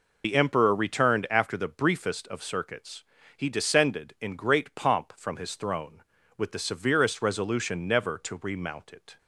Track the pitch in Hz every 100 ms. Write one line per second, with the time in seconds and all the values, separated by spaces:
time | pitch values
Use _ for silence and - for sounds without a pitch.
0 | _ _ 110 139 143 135 110 101 107 -
1 | 127 113 92 110 113 101 90 - 151 185
2 | 95 85 - 73 - 95 - - - -
3 | _ _ - _ 143 143 - 151 151 90
4 | 76 - 107 90 110 147 - - 139 98
5 | - - - 80 90 - 104 87 73 80
6 | _ _ _ - 104 90 - 87 117 156
7 | 123 - 107 98 98 117 - 90 90 120
8 | 95 78 - 90 101 95 85 76 - -
9 | - -